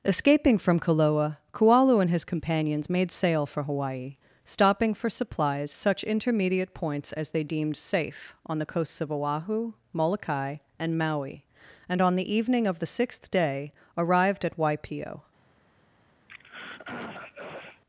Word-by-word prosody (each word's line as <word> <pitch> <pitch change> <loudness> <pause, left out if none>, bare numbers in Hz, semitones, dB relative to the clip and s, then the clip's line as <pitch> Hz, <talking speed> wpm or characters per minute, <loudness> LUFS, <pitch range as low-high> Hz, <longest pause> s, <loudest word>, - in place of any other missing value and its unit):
Escaping 280 +6 +5
from 175 -3 +2
Koloa, 150 -2 +2 0.2
Kualu 240 0 +7
and 180 - +2
his 170 -1 +1
companions 155 -3 -2
made 180 0 +1
sail 165 -6 +1
for 150 - -5
Hawaii, 135 -2 -5 0.3
stopping 205 +2 +3
for 230 +2 -3
supplies 145 - -2
such 200 -2 0
intermediate 200 -4 0
points 145 -4 -5
as 155 0 -6
they 160 -1 -1
deemed 155 -1 -3
safe 170 -1 -3
on 160 -1 -3
the 155 - -3
coasts 165 -2 -4
of 155 -2 -5
Oahu, 160 +11 -3 0.2
Molokai 160 -5 -2 0.2
and 165 0 -2
Maui, 150 -3 -3 0.4
and 180 +1 0
on 180 0 +4
the 185 +3 -2
evening 230 +1 +2
of 185 -3 -1
the 165 - -4
sixth 245 +1 -3
day 145 -5 -1 0.2
arrived 180 +3 +2
at 170 - -3
Waipio. 150 - -4
165 Hz, 135 wpm, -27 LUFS, 150-195 Hz, 0.4 s, Kualu